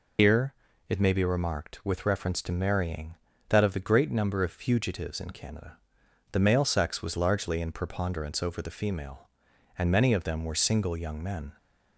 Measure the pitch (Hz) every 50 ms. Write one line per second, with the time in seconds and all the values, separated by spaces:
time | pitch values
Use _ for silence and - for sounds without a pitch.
0 | _ _ _ - 104 104 107 117 131 135 _ _ _ _ _ _ _ _ 101 92
1 | 98 95 92 95 92 90 90 87 87 85 80 73 - - - - _ 98 92 -
2 | - 104 98 - - 95 87 - - - 87 87 95 98 101 98 90 82 82 80
3 | 78 80 82 _ _ _ _ _ _ _ - 107 107 101 95 98 92 - 107 123
4 | 151 143 123 110 104 98 95 95 92 87 - - - - 123 117 - - 87 -
5 | 82 82 - - - 87 - - - - 73 76 - 82 - _ _ _ _ _
6 | _ _ _ _ _ _ - 98 95 104 117 135 143 - - 98 87 82 - -
7 | - 85 - 90 87 90 104 101 - 87 82 82 85 82 - - 85 80 - -
8 | 90 90 90 82 76 73 - - 87 87 85 - 78 - - - 107 104 95 80
9 | 71 69 67 - - _ _ _ _ _ _ _ _ _ _ - 90 87 90 104
10 | 127 131 113 90 - 82 80 80 82 80 78 - - - 110 110 98 90 85 82
11 | 82 78 78 76 82 95 101 82 73 73 - _ _ _ _ _ _ _ _